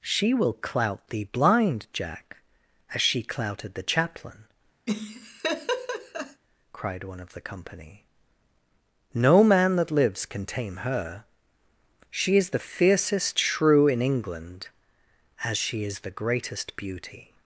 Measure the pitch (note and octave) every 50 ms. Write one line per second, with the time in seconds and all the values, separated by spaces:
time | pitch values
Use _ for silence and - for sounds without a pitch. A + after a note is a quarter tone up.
0 | - - - - G3 A3+ C4 B3 F#3 A#2+ G#2+ _ - - - B2+ A#2 G#2+ G2 -
1 | _ _ - G#2+ G#2 - - A#2+ C#3 E3+ G#3+ A#3+ A3+ F#3+ B2+ G#2+ - _ - -
2 | F#2 E2 D#2 - _ _ - _ _ _ _ _ _ _ _ _ _ _ - -
3 | - - - B2 A2+ - - - A2+ G#2 G2+ - - G2+ - - - - - E3
4 | E3 E3 - - - C3+ - - A2 _ _ _ _ _ _ _ _ A#3 G#3 -
5 | - - - - - - - - - D#4+ E4 - - - B4+ B4+ - - B4 -
6 | - - - E4 C#4+ - - _ _ _ _ _ _ _ - - - G2+ F#2 F#2
7 | G2 F#2+ F#2 F2+ F2+ - - F2+ _ - G#2 F#2 E2+ - - E2+ D#2 D#2 G2+ G2+
8 | _ _ _ _ _ _ _ _ _ _ _ _ _ _ _ _ _ _ _ _
9 | _ _ - A#2 A#2+ C3 D#3+ G3 A3 A3 G3 F#3 F#3 F#3 F#3 F3+ E3+ - D#3 D3
10 | C#3 G#2+ F#2+ - - _ - G#2 F#2+ - - C3 A#2+ G2+ F2+ F2+ - B2 C3+ A2+
11 | E2+ E2 E2+ G#2+ - _ _ _ _ _ _ _ _ _ _ _ _ _ _ _
12 | _ _ - - - F#3 G3 G3 F#3 - - A#2 - - - - F3 F#3 G3 F#3+
13 | - - G#3 F#3+ - - - - - - - - D#3 D#3 D3+ D3 D3 D3 C3 A#2
14 | B2 C3+ C#3 B2 G#2 G2 E2+ E2 E2 E2+ F2+ F#2 - - _ _ _ _ _ _
15 | _ _ _ _ _ _ _ - - A#2 A2 - - - - G#2+ G#2 G2+ G2 -
16 | - F#2+ F#2+ - G#2+ A#2 B2 B2 - - G#2+ - - - _ - G2+ F#2+ F#2+ F2+
17 | - - - - - _ _ _ _